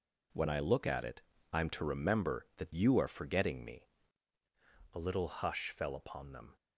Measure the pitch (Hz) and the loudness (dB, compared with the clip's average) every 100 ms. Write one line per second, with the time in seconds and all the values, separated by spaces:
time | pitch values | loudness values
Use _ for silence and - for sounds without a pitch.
0 | _ _ _ - 76 73 73 127 - 64 | _ _ _ -2 0 0 2 2 2 -2
1 | 60 - _ _ _ 82 80 - 78 69 | -4 -10 _ _ _ 0 0 -2 -2 0
2 | 80 107 80 60 - - - 82 117 120 | 2 2 2 -4 -8 -10 -6 2 6 6
3 | 67 - 76 87 92 65 57 60 _ _ | 4 -4 0 2 2 -2 -10 -14 _ _
4 | _ _ _ _ _ _ _ - - 85 | _ _ _ _ _ _ _ -20 -14 -4
5 | 85 92 87 - 87 - - - 73 67 | -2 0 -2 0 -2 -2 -6 -4 -4 -4
6 | - 71 71 65 57 - _ | -10 -12 -10 -12 -16 -20 _